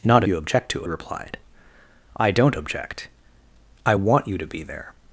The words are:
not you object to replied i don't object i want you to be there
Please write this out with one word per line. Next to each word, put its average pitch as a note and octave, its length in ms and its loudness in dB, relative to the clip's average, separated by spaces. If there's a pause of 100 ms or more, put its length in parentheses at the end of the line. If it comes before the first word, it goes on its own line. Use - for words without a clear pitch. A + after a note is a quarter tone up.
not A#2 240 6
you F#2 100 0
object D#2+ 320 -2
to - 180 -6
replied - 480 -10 (800)
i G#2+ 160 2
don't A#2+ 240 4
object - 540 -10 (760)
i A2 100 4
want G#2+ 360 2
you F#2+ 80 -4
to F2 100 -6
be D#2+ 160 -10
there - 320 -14 (180)